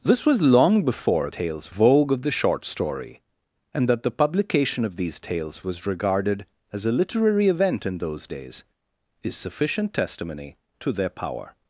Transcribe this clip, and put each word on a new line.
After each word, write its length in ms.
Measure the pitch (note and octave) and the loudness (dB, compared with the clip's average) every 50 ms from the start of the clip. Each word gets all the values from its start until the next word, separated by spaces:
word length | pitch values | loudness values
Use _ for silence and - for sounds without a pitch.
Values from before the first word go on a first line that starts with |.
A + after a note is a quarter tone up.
| - | 4
This 220 | C#3+ B3 - - | 4 2 4 4
was 160 | D4+ D4 G#3+ | 2 2 4
long 420 | E3+ C3+ B2 A#2+ C#3 F3+ G#3+ A3 E3 | 6 6 8 8 6 6 4 2 2
before 460 | C3 A2+ - - A#2 F#2 D#2+ C#2+ D2 | 0 -4 0 0 0 0 0 -2 -4
tales 420 | - - F2 E2 D#2 D2+ - - | -4 -4 -4 -4 -4 -6 -10 -12
vogue 440 | - G2+ G#2+ A#2+ C3+ D3 D3 C#3 | 2 6 6 8 8 6 4 4
of 100 | C3+ B2 | 0 -2
the 80 | B2+ D3 | 0 -4
short 340 | - - - F#2+ E2 C#2 - | -2 0 2 0 0 0 -4
story, 580 | - - - F#2 D2+ C#2 C2+ B1 A1+ A1+ _ _ _ _ _ _ _ _ _ _ _ | -10 -4 -4 -4 -4 -4 -6 -8 -12 -14 _ _ _ _ _ _ _ _ _ _ _
and 160 | - D3 B2+ A#2+ | -2 0 2 2
that 140 | A#2+ A#2 | 2 0
the 80 | - B2 | 0 -4
publication 760 | - - C#3+ D3+ D#3+ F#3+ G3+ - - D3 C#3+ - - B2 A2+ | 2 2 0 2 2 -2 -2 2 0 0 0 0 -2 -2 -4
of 120 | G#2 F2 | -4 -2
these 240 | F2+ F#2 E2+ - - | -4 -4 -4 -4 -8
tales 420 | - - F#2 E2+ D#2 D#2 D2+ - | -8 -6 -4 -4 -4 -6 -10 -8
was 240 | - F#2+ F2+ F2 - | -8 -8 -8 -4 -4
regarded 600 | G2+ F#2+ F2 G2+ G2 F#2+ G2 F#2+ G#2 G2+ G2 - _ _ _ _ _ | -4 -2 0 0 0 0 2 0 0 -2 -4 -6 _ _ _ _ _
as 120 | - G#2 G2 | -8 -2 -2
a 80 | A2+ | 0
literary 560 | A#2 C3+ F#3 - - A3+ A3 G#3+ G#3 G3+ G#3 G3 | 0 0 0 0 0 0 2 2 2 2 2 2
event 380 | F3 D#3+ G3 F#3 B2+ - - | 2 2 0 0 0 -2 -4
in 120 | G2 F#2 F2 | -4 -4 -4
those 280 | E2+ D#2+ D#2 D2+ - | -4 -6 -6 -8 -10
days 380 | - D#2 C#2 C2 B1+ - - - _ _ _ _ _ _ _ _ _ _ _ | -10 -10 -10 -10 -10 -12 -14 -14 _ _ _ _ _ _ _ _ _ _ _
is 140 | - A2 - | -8 -8 -6
sufficient 580 | - - F#2 - - D3+ D3+ - - G#3 G#3 - | -6 -8 -10 -2 -2 -2 -2 0 -2 -4 -2 -2
testimony 600 | - F#2+ - - - - E2+ D#2 D2 C#2+ C#2+ - _ _ _ _ _ | -2 -2 -2 -4 -8 -8 -8 -8 -10 -10 -14 -16 _ _ _ _ _
to 120 | - C#3+ | -6 -4
their 180 | G#2+ G2 F#2+ F2+ | -2 -2 -4 -4
power. 460 | _ - F#2 D2+ B1+ A1+ G1+ - - _ _ | _ -8 -8 -8 -8 -8 -10 -14 -18 _ _